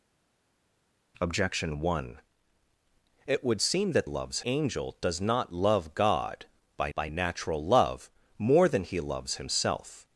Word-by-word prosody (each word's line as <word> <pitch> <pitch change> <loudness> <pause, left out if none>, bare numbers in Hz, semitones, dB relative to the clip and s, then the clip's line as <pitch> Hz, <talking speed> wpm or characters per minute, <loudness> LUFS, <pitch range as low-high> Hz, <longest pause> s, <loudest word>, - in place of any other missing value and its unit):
Objection 85 -3 -1
one: 75 -8 -3 1.1
It - - 0
would 115 -4 0
seem 185 0 +2
that - - +2
loves 65 -2 -4
angel 135 +1 -2
does 85 -1 -1
not 115 +2 0
love 90 -2 +1
God - - +1 0.3
by - - -2
by 75 - -3
natural 85 -2 -3
love 65 -3 +3 0.3
more 155 +11 +6
than 95 - 0
he 85 +1 -4
loves 65 -2 -4
himself. - - -2
90 Hz, 125 wpm, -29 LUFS, 75-110 Hz, 1.1 s, more